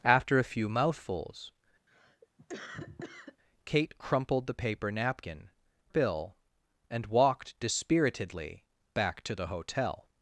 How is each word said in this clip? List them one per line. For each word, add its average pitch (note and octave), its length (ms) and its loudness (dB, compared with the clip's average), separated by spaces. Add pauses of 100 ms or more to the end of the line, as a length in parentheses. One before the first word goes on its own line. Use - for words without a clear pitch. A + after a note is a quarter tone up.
After B2+ 360 6
a B2+ 40 4
few A2 240 -2
mouthfuls, A2+ 840 -4 (2250)
Kate D#3 320 2
crumpled C3 500 0
the C3+ 60 -4
paper G#2+ 380 -2
napkin, G2+ 580 -4 (380)
bill, F#2 500 0 (520)
and A#2 180 -6
walked B2+ 520 2
dispiritedly G2 1040 -2 (300)
back G2 280 0
to A2+ 120 -6
the F#2+ 120 -4
hotel. F#2+ 640 -4 (120)